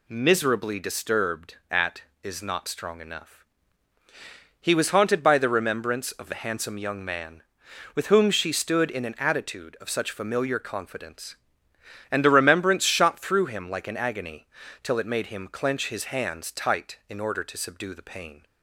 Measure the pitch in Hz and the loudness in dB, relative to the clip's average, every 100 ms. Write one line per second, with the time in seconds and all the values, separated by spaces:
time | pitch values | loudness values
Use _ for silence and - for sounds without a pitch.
0 | _ 113 135 185 143 113 107 101 92 - | _ 0 4 4 4 2 0 -4 -4 -6
1 | - 113 92 82 82 - _ 87 87 - | 0 2 2 -2 -10 -20 _ 0 0 -4
2 | - _ 101 87 101 90 - - 90 85 | -20 _ -12 -8 -6 -6 -6 -10 -10 -10
3 | 80 80 - - _ _ _ _ _ _ | -12 -14 -14 -20 _ _ _ _ _ _
4 | _ - - - _ _ - 165 151 180 | _ -20 -20 -20 _ _ 2 2 6 4
5 | 202 185 151 147 127 117 113 110 117 123 | 6 4 6 6 4 4 2 0 -2 -4
6 | - - 120 - 113 110 - 104 101 98 | -6 -10 -12 -8 -6 -6 -6 -6 -6 -6
7 | 95 87 80 82 _ _ - - - - | -8 -8 -10 -16 _ _ -20 -20 -6 -6
8 | - 208 208 180 165 - - 165 160 131 | 6 6 8 4 0 -2 0 2 2 -2
9 | 120 - 139 151 - 98 82 - - - | -6 -2 0 0 -4 -12 -14 -14 -6 -4
10 | 113 - 107 120 131 120 - 104 92 95 | -4 -6 -4 -2 0 -4 -4 -8 -8 -14
11 | 80 - - - _ _ _ _ - - | -14 -16 -18 -18 _ _ _ _ -20 -20
12 | - 135 143 139 135 165 185 190 - - | -2 4 8 8 8 6 4 2 2 4
13 | 170 - - 196 170 104 90 92 104 110 | 2 2 -2 0 0 -6 -6 -6 -6 -4
14 | 123 104 85 76 _ - - - - 117 | -4 -4 -10 -14 _ -20 -20 -14 -2 -2
15 | 104 120 104 101 92 - 139 135 - 104 | 0 -4 -4 -10 -10 -2 -2 -2 -4 -6
16 | - 135 104 82 - - 127 95 - - | -4 -4 -4 -6 -10 -4 -2 -2 -4 -20
17 | _ 104 107 95 87 - - 90 98 87 | _ -6 -4 -4 -6 -8 -10 -8 -10 -10
18 | - 95 82 73 _ _ | -14 -14 -14 -18 _ _